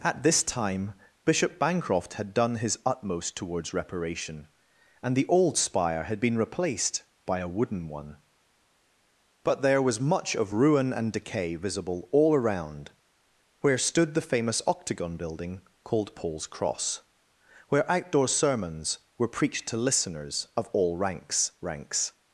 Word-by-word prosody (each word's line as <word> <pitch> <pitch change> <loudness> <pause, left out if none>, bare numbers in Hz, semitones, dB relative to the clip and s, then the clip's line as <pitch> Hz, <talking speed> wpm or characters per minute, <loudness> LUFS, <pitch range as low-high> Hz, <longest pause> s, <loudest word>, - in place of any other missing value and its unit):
At 170 -4 0
this 155 0 +7
time 100 -8 -2 0.3
Bishop 160 +2 +3
Bancroft 165 - 0
had 100 -1 -7
done 120 +1 +2
his 115 -3 -1
utmost 95 -9 -2
towards 85 -5 -6
reparation, 85 -4 -5 0.6
and 125 +1 0
the 135 - +2
old 175 -3 +5
spire 80 -2 +1
had 110 -2 -4
been 115 0 +2
replaced 140 - 0 0.2
by 95 - 0
a 90 -1 -5
wooden 95 -2 -3
one; 75 -1 -12 1.3
but - - +1
there 135 0 +5
was 130 -3 +2
much 190 +6 +1
of 105 -2 -2
ruin 135 +1 +5
and 115 -2 -2
decay 85 -5 -4
visible 90 -1 -5
all 155 +2 +6
around, 85 - -1 0.7
where 140 -3 +4
stood 165 +5 +3
the 160 0 -1
famous 115 -1 +1
octagon 175 - -2
building 85 +3 -8 0.2
called 110 -3 -2
Paul's 80 -2 -6
Cross, - - -2 0.7
where 145 +3 +2
outdoor 155 -7 +2
sermons 105 - +1 0.2
were - - +1
preached - - -2
to 120 - -3
listeners 95 - +1
of - - -2
all 85 -1 +1
ranks 95 -1 0
ranks. 80 -6 -2
105 Hz, 140 wpm, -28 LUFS, 85-135 Hz, 1.3 s, this